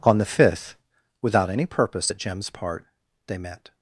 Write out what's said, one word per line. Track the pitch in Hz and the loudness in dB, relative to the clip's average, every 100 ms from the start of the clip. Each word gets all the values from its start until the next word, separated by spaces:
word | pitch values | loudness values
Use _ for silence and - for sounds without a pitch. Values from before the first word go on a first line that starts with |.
On | 117 107 | 4 4
the | |
fifth, | 104 - 120 82 - - _ _ _ _ | 2 4 4 4 -12 -20 _ _ _ _
without | 120 104 92 | 2 2 2
any | 104 175 | -2 -2
purpose | - 117 95 - | 0 0 0 -4
at | 98 | -4
Jem's | 104 92 98 | -6 -6 -10
part, | - 90 85 _ _ _ _ - | -8 -8 -8 _ _ _ _ -10
they | 92 | -10
met. | 90 87 - _ | -10 -14 -20 _